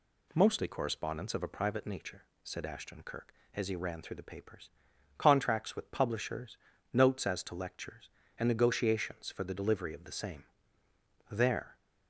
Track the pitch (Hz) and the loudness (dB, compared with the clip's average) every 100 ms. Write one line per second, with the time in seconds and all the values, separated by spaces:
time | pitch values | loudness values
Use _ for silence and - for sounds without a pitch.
0 | _ _ _ 156 214 - 90 - 73 - | _ _ _ 4 4 4 -4 -2 -4 -2
1 | 78 78 101 98 87 - 101 104 - 95 | -4 -4 -4 -4 -4 -2 -2 -2 -6 -8
2 | - - _ _ - - 78 73 - 76 | -10 -16 _ _ -10 -6 -6 -8 -12 -12
3 | - - - _ _ - 95 90 87 82 | -12 -12 -14 _ _ -6 -4 -2 -4 -6
4 | - - - 78 - - - _ _ _ | -8 -10 -10 -14 -14 -20 -20 _ _ _
5 | _ - 156 139 127 110 - - - - | _ 4 6 6 4 -2 -2 -10 -10 0
6 | 127 110 - 117 123 - _ _ _ 117 | 0 0 -4 -8 -10 -18 _ _ _ 6
7 | 131 131 101 92 - 90 92 - - 110 | 6 6 -2 -2 -6 -6 -6 -8 -14 -14
8 | - _ _ - 120 113 120 - 113 110 | -20 _ _ -2 0 4 4 4 2 2
9 | - - - - 92 95 101 104 85 78 | -2 -8 -12 -6 -4 0 2 2 0 -8
10 | 85 - 101 76 - _ _ _ _ _ | -10 -6 -6 -8 -16 _ _ _ _ _
11 | _ _ _ 104 127 107 - - _ _ | _ _ _ 2 2 2 -4 -20 _ _